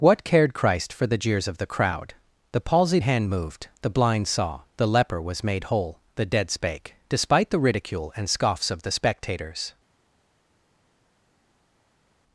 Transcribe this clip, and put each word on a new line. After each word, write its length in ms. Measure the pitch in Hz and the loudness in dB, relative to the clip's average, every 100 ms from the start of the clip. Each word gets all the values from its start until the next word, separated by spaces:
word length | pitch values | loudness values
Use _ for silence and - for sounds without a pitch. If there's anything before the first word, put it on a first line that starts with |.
What 220 | 151 208 | 6 4
cared 320 | - 165 151 | 4 4 4
Christ 360 | - 113 87 - | 2 2 2 -4
for 140 | - | -4
the 100 | 123 | -2
jeers 320 | 110 113 104 98 | 0 0 0 -2
of 120 | 82 | -6
the 80 | 98 | -8
crowd? 480 | - 98 78 - - _ _ _ | -2 -2 -2 -10 -20 _ _ _
The 60 | 120 | -4
palsied 440 | - 165 180 175 | 2 2 4 2
hand 280 | 120 123 101 | 2 2 0
moved, 380 | 95 80 - - _ | -2 -4 -10 -20 _
the 80 | 120 | -2
blind 380 | 131 120 110 101 | 2 2 2 0
saw, 320 | - 87 69 _ - | -2 -4 -6 _ -2
the 100 | 110 | 2
leper 340 | 113 123 87 | 2 2 -4
was 220 | 82 90 | -6 -4
made 220 | 107 95 | -4 -4
whole, 340 | - 113 85 - _ | -2 -2 -2 -10 _
the 100 | - | -6
dead 280 | 104 110 95 | -2 -2 -2
spake, 420 | - 90 76 - _ _ | -4 -6 -6 -14 _ _
despite 420 | 120 - 147 220 | -4 2 2 2
the 80 | 180 | 2
ridicule 540 | 131 104 - 92 78 | 2 0 -4 -8 -8
and 160 | - 101 | -6 -6
scoffs 400 | - 110 92 - | 0 -2 -2 -6
of 120 | 85 | -6
the 100 | 98 | -6
spectators. 840 | - 120 - - 87 80 80 - _ _ _ _ _ _ _ _ _ _ _ _ _ _ _ _ _ _ _ _ _ _ _ _ _ _ | -2 -2 -2 -8 -8 -10 -12 -14 _ _ _ _ _ _ _ _ _ _ _ _ _ _ _ _ _ _ _ _ _ _ _ _ _ _